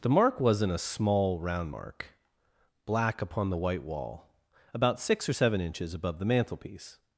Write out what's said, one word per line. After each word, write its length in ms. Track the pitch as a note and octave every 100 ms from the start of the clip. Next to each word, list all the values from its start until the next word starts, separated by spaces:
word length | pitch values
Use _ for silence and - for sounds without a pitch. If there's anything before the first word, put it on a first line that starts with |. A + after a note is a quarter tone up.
The 80 | A#2+
mark 300 | D#3 B3 -
wasn't 340 | B2 G#2 G#2
a 60 | E2+
small 600 | - - G#2 G2+ F#2+ F2
round 340 | F2 F2 E2
mark, 460 | A1+ G1+ - - _ _ _ _ _ _ _
black 360 | - A2 A2+ -
upon 280 | G2 - G2
the 80 | F2
white 260 | F2+ F2+
wall, 460 | C#2+ D2+ A#1 A1+ _ _ _ _ _
about 260 | A#2+ B2 A#2+
six 260 | - G#3+ -
or 60 |
seven 320 | C3+ A#2+ G#2
inches 320 | E2+ - E2+
above 240 | E2+ F2+ D#2+
the 80 | G2+
mantelpiece. 720 | B2 A2+ - - F#2+ - - _